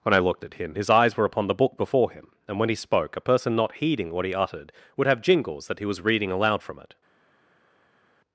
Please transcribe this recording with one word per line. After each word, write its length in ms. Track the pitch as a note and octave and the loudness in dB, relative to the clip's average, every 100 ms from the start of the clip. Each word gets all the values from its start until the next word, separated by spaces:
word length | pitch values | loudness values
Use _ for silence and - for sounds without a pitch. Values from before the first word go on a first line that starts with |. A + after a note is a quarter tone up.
When 120 | - | 4
I 40 | G2 | 4
looked 240 | F2+ - | 4 -2
at 120 | - | -10
him, 180 | - E2+ | -10 -8
his 160 | E2 G2+ | -6 2
eyes 260 | A2+ A#2 | 4 4
were 100 | A2 | 2
upon 200 | G#2 - | -2 0
the 100 | G2+ | -2
book 220 | F#2+ C3 - | 0 0 0
before 320 | G#2 C3+ A2 | -2 0 0
him; 200 | - - _ - | -4 -20 _ -10
and 120 | G2 | -4
when 100 | A2+ | -2
he 60 | |
spoke, 400 | G#2+ - G2+ D#2 | -2 -2 -2 -2
a 120 | - - | -6 0
person 280 | B2+ B2+ | 0 2
not 200 | A2+ A2 | 0 -2
heeding 340 | - D3+ F3+ E2 | -2 -2 -2 -4
what 160 | F2 | -4
he 80 | F#2 | -2
uttered 380 | F#2+ F#2+ D#2 D2 - - - | -2 -2 -4 -16 -20 -14 -2
would 80 | |
have 160 | C3+ B2 | 0 2
jingles 460 | C#3 F3+ A#2+ D2 - | 2 2 0 -10 -10
that 100 | - | -6
he 80 | |
was 160 | G#2 F#2 | -4 -2
reading 300 | F#2+ A2 G2 | 0 0 0
aloud 320 | F#2 G#2+ G2+ | 0 0 0
from 160 | - D2 | -4 -16
it. 160 | - - _ _ _ _ _ _ _ _ _ _ _ _ _ | -18 -20 _ _ _ _ _ _ _ _ _ _ _ _ _